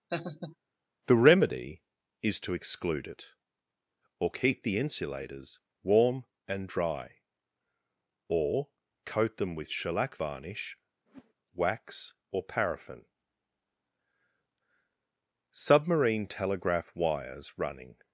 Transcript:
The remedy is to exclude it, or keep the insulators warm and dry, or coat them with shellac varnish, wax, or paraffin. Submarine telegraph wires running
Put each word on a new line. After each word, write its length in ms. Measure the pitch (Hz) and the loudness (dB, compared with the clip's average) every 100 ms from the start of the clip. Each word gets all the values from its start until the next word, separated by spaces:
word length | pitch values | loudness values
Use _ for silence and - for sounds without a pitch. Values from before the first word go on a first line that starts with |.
| _ 165 180 147 151 - _ _ _ _ - | _ -6 -6 -10 -12 -14 _ _ _ _ 4
The 100 | 120 | 8
remedy 640 | 127 185 120 65 64 82 _ _ _ _ | 10 8 4 0 -8 -14 _ _ _ _
is 180 | 110 95 | -4 -4
to 140 | - | -4
exclude 540 | 90 - - 87 76 69 | -4 -4 -6 -4 -4 -6
it, 240 | - - _ _ _ _ _ _ _ _ _ | -16 -18 _ _ _ _ _ _ _ _ _
or 100 | 87 | -4
keep 320 | - 131 127 | 2 0 0
the 160 | 117 98 | -2 -2
insulators 840 | 143 - 78 67 - 69 67 - _ _ | -2 -4 -6 -6 -8 -12 -14 -18 _ _
warm 420 | 92 107 123 131 - _ - | 4 6 6 0 -10 _ -8
and 180 | 98 92 | -8 -4
dry, 540 | 92 82 71 62 _ _ _ _ _ _ _ _ _ _ _ _ | -2 -2 -4 -10 _ _ _ _ _ _ _ _ _ _ _ _
or 400 | 85 76 117 147 _ _ _ | 0 0 -2 -4 _ _ _
coat 320 | - - 110 - | -6 0 0 0
them 180 | 98 | -4
with 160 | 80 76 | -4 -8
shellac 460 | - 87 90 135 | -6 -4 -2 -4
varnish, 640 | - 78 67 78 107 - - _ _ _ - _ _ _ | -4 -6 -6 -10 -10 -12 -14 _ _ _ -20 _ _ _
wax, 600 | 87 87 113 - - - _ _ | 0 0 0 -8 -12 -12 _ _
or 140 | 95 | -6
paraffin. 640 | - - 98 73 - 62 _ _ _ _ _ _ _ _ _ _ _ _ _ _ _ _ _ _ _ _ _ _ _ _ _ | -2 0 0 -2 -10 -18 _ _ _ _ _ _ _ _ _ _ _ _ _ _ _ _ _ _ _ _ _ _ _ _ _
Submarine 760 | - - 147 156 165 123 110 98 | -10 4 4 6 2 2 2 -4
telegraph 680 | - 98 98 92 87 - 85 | -4 -2 0 0 0 -2 -2
wires 640 | 82 73 64 69 71 - | 0 0 -4 -12 -14 -6
running 420 | 76 67 64 57 _ | -6 -6 -18 -20 _